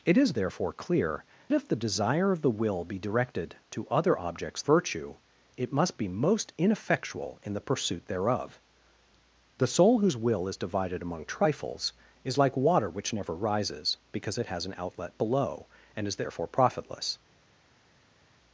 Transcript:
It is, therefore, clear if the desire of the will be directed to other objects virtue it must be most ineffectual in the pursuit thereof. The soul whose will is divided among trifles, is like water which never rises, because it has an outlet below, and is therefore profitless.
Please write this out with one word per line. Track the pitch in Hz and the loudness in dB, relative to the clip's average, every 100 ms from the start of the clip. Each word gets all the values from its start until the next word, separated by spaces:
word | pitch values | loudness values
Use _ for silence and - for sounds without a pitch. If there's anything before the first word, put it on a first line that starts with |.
It | - 190 | 6 6
is, | 277 | 4
therefore, | 117 90 - 92 | 2 -2 0 -4
clear | - - 175 82 73 - - _ | -4 0 2 2 -2 -8 -20 _
if | 294 - | -2 0
the | 123 | -2
desire | 110 98 104 151 196 | 0 0 2 4 2
of | 180 | 4
the | 151 | 2
will | 107 110 92 | 2 0 0
be | 87 95 | -4 -6
directed | 101 113 127 101 82 - _ | 0 0 0 -4 -6 -10 _
to | - 104 | -10 -2
other | 127 170 - | 0 2 2
objects | 87 82 80 - | 0 -6 -8 -4
virtue | - 160 170 82 71 - _ _ _ - | 4 4 4 -8 -8 -14 _ _ _ -8
it | 123 | -4
must | 135 175 - | 0 0 -2
be | 101 | -6
most | 92 151 214 - - | 0 0 0 -4 0
ineffectual | 185 214 - 170 - - 69 - | 0 0 -2 -2 -2 -8 -10 -10
in | 104 | -6
the | 101 | -6
pursuit | - 135 - 85 - | -2 -2 -2 -6 -4
thereof. | 92 101 117 67 - _ _ _ _ _ _ _ _ _ - | -2 0 -2 -4 -14 _ _ _ _ _ _ _ _ _ -2
The | 127 | 0
soul | - 190 247 | 6 6 6
whose | 202 127 | 4 2
will | 117 104 95 | 0 0 -2
is | 92 | -4
divided | 95 98 92 87 | -4 -2 -2 -4
among | 87 82 | -6 -6
trifles, | 78 - 165 143 60 - - _ - _ 131 | -8 0 0 2 -8 -6 -8 _ -20 _ -4
is | 131 | 2
like | 139 135 | 2 4
water | 143 175 101 | 4 4 0
which | 85 - | -4 -6
never | 104 95 | -6 -6
rises, | 82 107 104 101 76 - - _ | -4 0 0 -2 -4 -4 -4 _
because | 107 - 110 | -6 -4 -4
it | 113 | -4
has | 87 90 | -6 -8
an | 95 | -8
outlet | 90 - 87 _ | -8 -8 -12 _
below, | 110 135 107 76 - - - - | 0 0 0 -4 -14 -20 -14 -6
and | 101 | -6
is | - | -4
therefore | - - 82 | -8 -6 -4
profitless. | - 123 - - - - - _ _ _ _ _ _ _ _ _ _ _ _ _ | 4 4 2 -10 -8 -8 -8 _ _ _ _ _ _ _ _ _ _ _ _ _